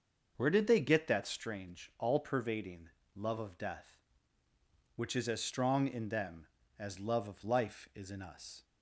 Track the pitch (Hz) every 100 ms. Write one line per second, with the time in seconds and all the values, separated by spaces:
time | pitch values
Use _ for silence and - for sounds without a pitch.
0 | _ _ _ - 131 196 214 226 127 156
1 | - 104 - - 113 101 92 90 - -
2 | 120 147 - 135 117 110 101 87 82 _
3 | _ 98 107 113 104 85 101 85 - -
4 | _ _ _ _ _ _ _ _ _ -
5 | 117 127 117 110 - - 127 135 139 120
6 | 107 110 95 85 80 _ _ - 101 90
7 | 104 117 104 95 101 123 104 - - -
8 | 95 98 90 - - - _ _